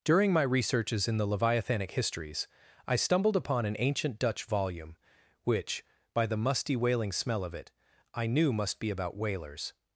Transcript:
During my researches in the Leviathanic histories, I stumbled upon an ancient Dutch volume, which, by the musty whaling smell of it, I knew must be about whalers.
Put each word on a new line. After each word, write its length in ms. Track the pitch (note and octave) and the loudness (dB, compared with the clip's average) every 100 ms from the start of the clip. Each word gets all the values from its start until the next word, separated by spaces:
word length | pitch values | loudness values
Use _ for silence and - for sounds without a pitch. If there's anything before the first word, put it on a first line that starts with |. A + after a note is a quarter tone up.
During 300 | - F3 G#3 | 6 4 6
my 80 | E3+ | 4
researches 680 | C#3 C3 A2+ B2 G#2+ G#2+ G2+ | 4 2 2 0 0 0 0
in 100 | A2 | 0
the 100 | G2+ | 0
Leviathanic 640 | G2+ A2+ A#2 - A2 F#2+ | 2 2 2 0 -2 -2
histories, 560 | - - - D#2 D2+ - _ - - - | -2 -4 -6 -8 -8 -10 _ -20 -18 -2
I 80 | |
stumbled 400 | B2 - F#3 G#3 | -2 2 2 2
upon 320 | G3 - B2+ A2 | 0 0 0 0
an 80 | G#2 | 0
ancient 400 | B2 C#3+ D3 G#2+ | 0 0 -4 0
Dutch 280 | A#2+ - | -2 -2
volume, 520 | - G#2 F#2+ E2+ D#2 D#2+ _ _ _ _ | -2 -2 0 -4 -12 -16 _ _ _ _
which, 420 | - G#2+ - - _ _ _ | 0 0 -2 -8 _ _ _
by 100 | A#2+ | -2
the 120 | A2 G#2+ | 0 0
musty 380 | A#2 C3+ - | 0 -2 -2
whaling 360 | B2+ A#2+ B2 G#2 | 0 2 2 0
smell 320 | - - A2 | -4 -2 -2
of 100 | F2+ | -4
it, 180 | E2 - _ _ _ _ | -8 -12 _ _ _ _
I 100 | - | -4
knew 260 | A#2 B2+ D#3+ | 0 2 2
must 280 | G#2+ G#2 - | 2 -2 -2
be 100 | G#2+ | -4
about 260 | F#2+ F2+ | -2 -4
whalers. 580 | G2+ G#2+ F#2+ D2+ D2 - _ _ | -4 -4 -4 -6 -10 -12 _ _